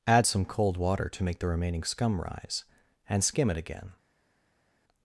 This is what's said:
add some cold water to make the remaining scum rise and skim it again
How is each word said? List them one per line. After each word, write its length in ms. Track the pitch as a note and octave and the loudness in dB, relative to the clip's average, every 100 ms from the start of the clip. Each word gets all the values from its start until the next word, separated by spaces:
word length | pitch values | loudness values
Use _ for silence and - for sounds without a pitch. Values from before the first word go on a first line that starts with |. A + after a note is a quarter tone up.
| - | 6
add 180 | A#2 | 6
some 200 | A2+ G2 | 6 2
cold 320 | F2+ - G#2 F2+ | 0 0 0 2
water 320 | F2+ F#2+ F2 | 0 0 -4
to 140 | - | -2
make 160 | F#2 F2 | -2 -2
the 80 | F2+ | -2
remaining 360 | E2 F2 E2 | 0 -2 -2
scum 380 | - - A#2 F#2+ | -6 -2 -2 -2
rise 420 | - - - - - _ _ _ _ | -4 -10 -8 -10 -10 _ _ _ _
and 140 | G2+ | 0
skim 260 | - - B2+ | 0 2 0
it 80 | D#2+ | 0
again 340 | D#2+ - F#2+ - _ _ _ _ _ _ _ _ _ _ | -6 -12 -14 -18 _ _ _ _ _ _ _ _ _ _